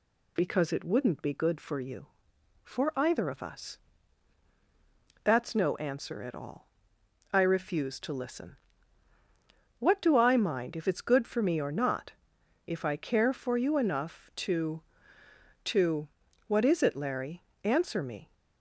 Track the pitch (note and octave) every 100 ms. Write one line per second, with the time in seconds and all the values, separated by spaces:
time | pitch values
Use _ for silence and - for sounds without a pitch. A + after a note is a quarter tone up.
0 | _ _ _ - F3+ F#3+ E3 D#3+ D#3+ A3+
1 | B3 D#3 D3 - D#3+ D#3+ - C#3+ C3 A#2
2 | - _ _ _ _ _ - - D4 C4
3 | D#4 D4+ D#3+ C3+ E3+ - - - _ _
4 | _ _ _ _ _ _ _ _ _ _
5 | _ _ - A3+ - A3 D#3+ - D3+ C#3
6 | - G#2 A#2+ - A#2 - _ _ _ _
7 | _ _ _ G3 F#3 F#3 F#3 E3 C3+ C3
8 | - C3+ B2+ - F2 - _ _ _ _
9 | _ _ _ _ _ _ _ _ B3+ G4+
10 | E4+ C#4 A#3+ B3+ G3 C3 B2+ E3 F#3+ F3+
11 | - B3+ A#3+ A#3+ G3+ D#3+ C#3+ D#3 A#3+ A#2
12 | - _ _ _ _ _ - E3 D#3 D3
13 | - A3+ A#3 C4 - A#3+ C4 D4+ A3 C#3
14 | D#3+ - - - - E3+ D#3+ D#3+ _ _
15 | _ - - - - _ - G#3 F3 D3+
16 | D3+ _ _ _ _ G#3 B3 D#4+ F#3 C#3+
17 | C#3+ C3 C3+ F3 _ _ G3+ C#4 F4 G#3
18 | C3+ G#2 - _ _ _